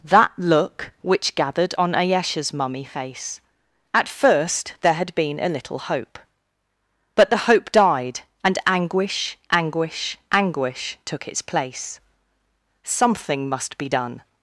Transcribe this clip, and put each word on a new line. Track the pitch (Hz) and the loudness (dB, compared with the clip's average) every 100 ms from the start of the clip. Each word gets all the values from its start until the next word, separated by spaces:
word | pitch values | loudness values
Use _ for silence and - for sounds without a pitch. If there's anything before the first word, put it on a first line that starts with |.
That | 147 196 233 | 6 6 6
look | - 180 156 180 - - _ | 0 2 4 2 -6 -16 _
which | 180 185 - | -2 0 0
gathered | - 139 156 180 - | 0 0 0 0 0
on | 175 | 0
Ayesha's | 175 180 185 175 160 143 | 2 2 0 0 -4 -4
mummy | 147 131 131 | -4 -4 -6
face? | 135 143 131 127 - - _ _ _ _ _ | -10 -10 -10 -10 -12 -12 _ _ _ _ _
At | 220 - | 0 0
first | - 277 156 165 - - - | 2 4 4 2 -4 -6 0
there | 175 | 2
had | 160 180 | 2 -2
been | 170 151 147 | -2 -2 -2
a | 180 | -4
little | 147 - 135 | -4 -8 -10
hope, | - 151 110 - _ _ _ _ _ _ _ _ _ | -4 -6 -6 -18 _ _ _ _ _ _ _ _ _
but | - 202 | 4 4
the | 220 | 4
hope | - 220 - | 4 2 4
died, | 220 190 143 123 - _ _ | 6 6 4 -4 -10 _ _
and | 190 185 | -2 0
anguish, | - 185 170 185 196 - - - _ | 0 0 0 -2 -2 -4 -6 -10 _
anguish, | 170 160 160 160 - - - _ | -2 0 -4 -4 -6 -10 -10 _
anguish | 196 196 143 127 127 - - | 0 0 -2 -4 -6 -10 -10
took | - 151 - | -10 -10 -6
its | - | -10
place. | - 170 131 - - - _ _ _ _ _ _ _ _ - | -4 -4 -4 -10 -14 -14 _ _ _ _ _ _ _ _ -8
Something | - 240 208 - 139 135 | 0 2 2 -2 -4 -4
must | 131 - - | -6 -8 -8
be | 139 | -2
done | 131 120 120 _ _ | -2 -2 -10 _ _